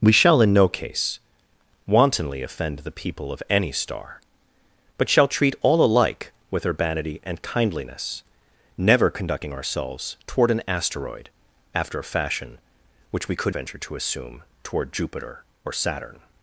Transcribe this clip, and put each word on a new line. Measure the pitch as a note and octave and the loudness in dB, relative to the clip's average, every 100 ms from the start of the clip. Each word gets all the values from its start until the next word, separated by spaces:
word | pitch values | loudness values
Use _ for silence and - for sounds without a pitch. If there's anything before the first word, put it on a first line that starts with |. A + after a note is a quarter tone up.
We | G#2+ | 6
shall | - E3+ D3 | 6 6 6
in | G#2+ | 6
no | G2+ F#2+ | 8 6
case | - B1 - - - _ _ _ _ _ _ | 2 -8 -6 -6 -8 _ _ _ _ _ _
wantonly | - G#2+ C#3 - D2+ C#2 | 2 6 6 2 -4 -6
offend | C2 - D#2+ D2+ | -8 -4 -4 -4
the | D2+ - | -10 -8
people | F#2+ - C#2+ | -8 -6 -8
of | C#2 - | -8 0
any | G2+ E2+ | 0 0
star, | - - G#1 - - _ _ _ _ _ _ _ - | -6 -6 -10 -12 -20 _ _ _ _ _ _ _ -4
but | C3 | 2
shall | - C#3 | 4 4
treat | - C#3 - | 2 0 2
all | C3 E3 | 2 4
alike | B2+ A2+ F2 - - _ _ | 6 4 2 0 -14 _ _
with | F2+ | -2
urbanity | F#2 D#2+ E2 D#2+ D2+ D2+ | -2 0 -2 -2 -4 -8
and | F#2 E2+ | -8 -8
kindliness, | - A#2+ A2+ D#2+ B1+ A#1+ - - _ _ _ _ _ - | -4 0 0 -2 -8 -10 -10 -12 _ _ _ _ _ 0
never | F#2 A#2+ F#2 | 4 6 4
conducting | - F2+ D2+ D2+ | 2 -4 -4 -6
ourselves | C2+ - - C2 C2 - - | -8 -6 -6 -6 -8 -12 -12
toward | - - A#2 | -6 2 2
an | A2+ - | 2 -2
asteroid | F2+ - D2+ C2 A1 - _ _ _ _ | -4 -4 -6 -8 -10 -16 _ _ _ _
after | E2+ E2 D2 | -4 -2 -6
a | |
fashion | - F2+ D2 - B1 A1+ _ _ _ _ _ | -4 -4 -2 -6 -10 -18 _ _ _ _ _
which | F#2 - | -6 -4
we | |
could | - G#2 | -2 -2
venture | D2+ B1+ D#2 | -4 -8 -12
to | - | -10
assume | C#2+ - C#2 B1 B1 - _ | -6 -6 -6 -8 -14 -20 _
toward | - E2 C2+ | -6 -4 -4
Jupiter | - E2 - A#1+ - _ _ | -4 -4 -6 -10 -16 _ _
or | - | -10
Saturn. | - - C#2+ A1+ A1+ _ _ | -4 -4 -4 -12 -16 _ _